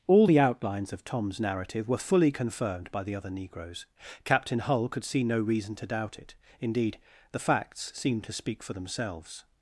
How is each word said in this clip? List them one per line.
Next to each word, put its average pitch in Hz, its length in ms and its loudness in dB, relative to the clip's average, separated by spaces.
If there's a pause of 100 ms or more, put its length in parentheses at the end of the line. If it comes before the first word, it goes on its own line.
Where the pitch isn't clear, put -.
All 208 200 8
the 165 140 8
outlines 101 540 0
of 101 120 -10
Tom's 104 340 -4
narrative 101 480 -4
were 123 100 2
fully 170 340 4
confirmed 107 600 -4
by 101 120 -4
the 101 120 -4
other 98 140 -8
negroes; 92 560 -10 (380)
Captain 127 360 2
Hull 120 300 0
could - 140 -6
see 135 200 0
no 117 160 2
reason 107 360 0
to 110 120 -10
doubt 110 320 -6
it; - 180 -20 (240)
indeed, 113 380 0 (340)
the 120 80 -6
facts - 560 -2
seemed 117 300 -2
to 110 60 -10
speak - 320 -8
for - 100 -10
themselves. 92 720 -8 (180)